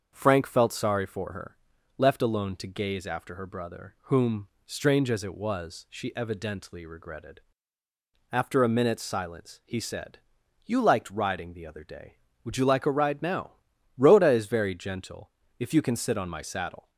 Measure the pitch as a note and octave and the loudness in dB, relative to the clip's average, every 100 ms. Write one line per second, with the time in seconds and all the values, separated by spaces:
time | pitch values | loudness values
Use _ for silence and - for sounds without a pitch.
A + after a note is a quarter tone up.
0 | _ - C3+ C3+ - C3 A#2 - G#2+ G2+ | _ 2 6 6 4 2 2 2 -2 0
1 | F#2+ G2+ F2 F2 E2+ _ _ _ _ - | -4 -8 -10 -10 -14 _ _ _ _ 2
2 | C3+ - A#2+ G#2+ G2 F#2 F#2+ F#2 G2+ G2 | 2 2 -2 0 -4 -8 -10 -6 -4 -4
3 | F#2 E2 - F2 F#2 F#2+ F2 - F#2+ _ | -6 -10 -10 -14 -12 -10 -12 -14 -18 _
4 | - C3 A#2+ G#2+ G2+ _ - - D3 C#3 | 0 2 2 -2 -8 _ -16 -2 2 2
5 | B2+ A2 G2+ E2+ G#2+ F#2+ E2 - - - | 2 -2 -4 -8 -6 -6 -8 -16 -18 -12
6 | C3 - A2+ G2+ G#2+ G2+ - F2 E2 E2 | -10 -8 -6 -6 -6 -8 -12 -16 -16 -16
7 | E2 D2+ D2 D2 _ _ _ _ _ _ | -14 -14 -16 -20 _ _ _ _ _ _
8 | _ _ _ B2 - C#3 A#2+ A2+ A#2+ A2 | _ _ _ -2 2 4 4 4 2 0
9 | - G2+ F2 E2+ - - _ A#2 - F#2+ | -4 -6 -6 -12 -18 -20 _ -6 -6 -10
10 | - - _ _ _ _ - B3 G#3 B2 | -10 -18 _ _ _ _ -4 2 4 4
11 | - G2 G2 F2+ F2 E2+ D#2+ D#2 D2+ C#2+ | 0 -2 -2 -2 -8 -12 -14 -16 -16 -16
12 | - _ _ _ A#2+ A#2+ C3 C3 D3+ C#3 | -18 _ _ _ -8 0 2 2 0 0
13 | D3 C#3+ D#3+ F3+ D#2 _ _ _ _ - | 0 -2 -4 -6 -8 _ _ _ _ 4
14 | C#3 G3+ E3 A#2+ G#2 A2+ G2+ F2+ G2 F#2+ | 8 10 8 4 2 -2 -2 -4 -8 -8
15 | - F2 - _ _ _ A#2+ D#3 C3+ A#2 | -10 -18 -18 _ _ _ 2 2 2 -2
16 | - A2 F2+ E2+ - F#2+ E2+ - _ | -2 -2 -4 -8 -8 -6 -8 -10 _